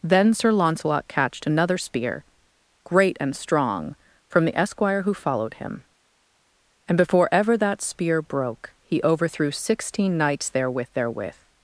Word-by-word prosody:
Then 190 +5 +5
Sir 225 0 +3
Launcelot 160 -6 +1
catched 135 -3 -2
another 170 +4 +2
spear, 125 -8 -5 0.6
great 190 +1 +4
and 140 -1 -3
strong, 125 - -2 0.3
from 175 -2 +4
the - - -2
esquire 195 +2 +1
who 205 +1 0
followed 130 - -4
him, - - -11 1.0
and 175 - +2
before 180 0 +4
ever 230 +3 +4
that 200 -2 -1
spear 165 -3 -1
broke 135 -6 -6
he - - -2
overthrew 160 -1 +1
sixteen 205 0 -1
knights 145 -2 0
therewith 130 -1 -2
therewith. 115 -5 -5
165 Hz, 140 wpm, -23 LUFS, 135-190 Hz, 1.0 s, Then